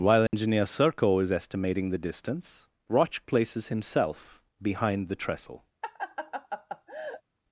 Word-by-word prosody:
While 110 +4 +7
Engineer 110 -1 +2
Serko 120 -7 +4
is 95 0 +1
estimating 95 0 -1
the 95 0 -2
distance, 115 - -6 0.2
Roch - - +2
places 115 -1 +1
himself 110 -2 -1 0.2
behind 100 -1 -1
the 100 - -4
trestle. - - -6
105 Hz, 105 wpm, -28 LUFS, 95-110 Hz, 0.2 s, While